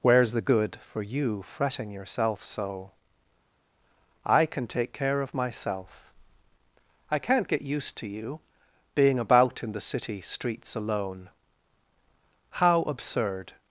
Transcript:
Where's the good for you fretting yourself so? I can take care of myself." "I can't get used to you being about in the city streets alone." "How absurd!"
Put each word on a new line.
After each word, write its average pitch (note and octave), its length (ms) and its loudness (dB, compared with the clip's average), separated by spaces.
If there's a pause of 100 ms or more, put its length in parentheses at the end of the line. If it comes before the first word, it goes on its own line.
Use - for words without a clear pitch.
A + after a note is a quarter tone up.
Where's B2 300 6
the A#2 100 -2
good G#2+ 380 2 (120)
for G#2+ 120 -6
you G#2+ 400 -4
fretting C3 480 -4
yourself G2+ 520 -4
so? G2 480 -6 (1300)
I C#3 200 6
can C3 220 -6
take B2 260 -4
care C#3 280 -2
of C3+ 120 -6
myself." A#2 800 -6 (1000)
"I D3+ 100 0
can't B3+ 280 0
get D3 140 0
used C#3+ 360 -6
to - 100 -8
you A2 340 -8 (520)
being C#3 240 4
about B2 460 6
in A2+ 80 -6
the G2+ 100 -6
city G#2+ 400 -4
streets - 540 -6
alone." G2+ 560 -4 (1200)
"How F3 340 4
absurd!" G2+ 680 -4 (180)